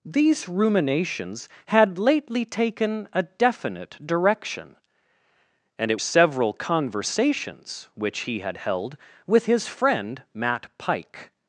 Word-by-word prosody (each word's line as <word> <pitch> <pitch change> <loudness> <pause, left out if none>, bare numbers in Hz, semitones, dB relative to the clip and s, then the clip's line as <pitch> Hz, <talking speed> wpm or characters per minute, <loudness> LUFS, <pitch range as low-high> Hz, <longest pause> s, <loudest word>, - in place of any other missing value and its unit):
These 300 -5 +2
ruminations 170 - 0 0.2
had 215 -4 +5
lately 255 0 +2
taken 220 -2 -2
a 185 - +1
definite 185 - -2
direction, 195 +7 0 1.0
and 115 0 -1
it 110 - 0
several 130 - +4
conversations 165 - -2
which 105 -1 -4
he 115 -3 -4
had 95 -2 -7
held 105 +10 -4 0.3
with 230 +3 +4
his 235 0 +2
friend 180 - -1
Matt 120 +1 -2
Pike. - - -5
185 Hz, 110 wpm, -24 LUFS, -, 1.0 s, had